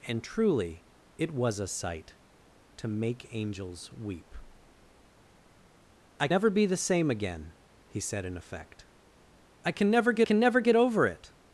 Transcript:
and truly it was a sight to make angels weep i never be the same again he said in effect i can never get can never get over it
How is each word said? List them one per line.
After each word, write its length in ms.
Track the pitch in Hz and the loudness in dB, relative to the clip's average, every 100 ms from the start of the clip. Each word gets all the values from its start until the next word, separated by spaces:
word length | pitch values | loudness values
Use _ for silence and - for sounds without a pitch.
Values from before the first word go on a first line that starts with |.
| - | -6
and 160 | 117 | -6
truly 600 | - - 220 139 85 80 _ _ _ - | -6 0 2 2 -2 -8 _ _ _ -6
it 140 | 160 | -6
was 300 | 143 120 101 | -2 -2 -2
a 80 | 95 | -6
sight 480 | - 92 80 - - _ _ _ _ _ - | -6 -8 -8 -14 -20 _ _ _ _ _ -12
to 100 | 113 | -8
make 400 | 107 113 123 - | -4 -4 -6 -10
angels 600 | 117 107 98 92 90 - | -8 -8 -8 -12 -14 -16
weep 420 | 123 107 85 - - - - - _ _ _ _ _ _ _ _ _ _ _ _ _ _ _ | -12 -10 -10 -14 -18 -18 -20 -20 _ _ _ _ _ _ _ _ _ _ _ _ _ _ _
i 100 | 143 | 0
never 220 | 185 220 | 2 4
be 160 | 196 | 4
the 120 | 208 180 | 2 0
same 340 | - 175 156 | 0 2 2
again 420 | 110 101 82 80 - _ _ _ | 0 -4 -8 -14 -20 _ _ _
he 120 | 107 | -10
said 260 | - 104 | -6 -6
in 100 | 92 | -6
effect 520 | 90 - 85 - - - _ _ _ _ _ _ _ | -10 -12 -16 -16 -20 -20 _ _ _ _ _ _ _
i 80 | 170 | -6
can 180 | - 202 | 0 4
never 200 | 233 226 | 4 4
get 160 | 220 | 2
can 180 | 226 214 | 4 6
never 200 | 247 247 | 4 4
get 160 | 233 | 4
over 320 | 226 247 214 113 | 4 4 4 2
it 280 | 82 - _ _ | 0 -18 _ _